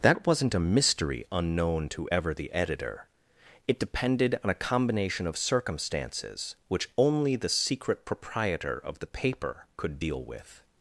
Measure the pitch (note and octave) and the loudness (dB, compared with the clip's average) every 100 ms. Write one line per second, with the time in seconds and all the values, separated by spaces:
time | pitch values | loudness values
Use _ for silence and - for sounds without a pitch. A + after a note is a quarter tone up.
0 | A#2 F3 - D#3+ C3 G2 E2+ G#2 - - | 6 6 4 2 2 2 4 4 4 2
1 | D2+ B1 - F2+ E2+ E2+ E2+ D#2+ D2+ - | 0 -2 -4 -2 0 2 2 0 -2 -6
2 | D#2+ F2+ E2 D2+ D2 E2+ E2+ C#2+ B1+ G#1 | -2 0 0 -4 -4 -2 -2 -2 -6 -8
3 | - _ _ _ - - - B2+ G#2 - | -16 _ _ _ -20 -8 -2 -2 -2 0
4 | B2 B2+ B2 B2 - - - B2+ B2 G#2+ | 0 2 2 2 -2 -2 0 2 2 2
5 | F#2+ - F2 D#2 - B2+ - D#2 - D#2 | 0 -2 -2 -2 0 0 0 -6 -4 -4
6 | B1+ - G#1+ G1+ - - _ F#2 - - | -4 -8 -10 -10 -12 -12 _ -4 0 4
7 | C#3+ D3+ C#3+ B2+ - - - C#3 - G#2 | 4 4 2 0 0 -2 0 -2 0 -2
8 | - - - A#2 G#2+ E2 C#2+ B1 C#2+ D#2+ | -2 -6 -4 -2 0 0 -2 -4 -6 -10
9 | - - C3 C3 C#2 - - - - C#2 | -12 -4 -4 -2 -6 -8 -14 -6 -6 -2
10 | D#2+ C2 A#1 A#1 - - _ _ | -4 -4 -6 -12 -14 -20 _ _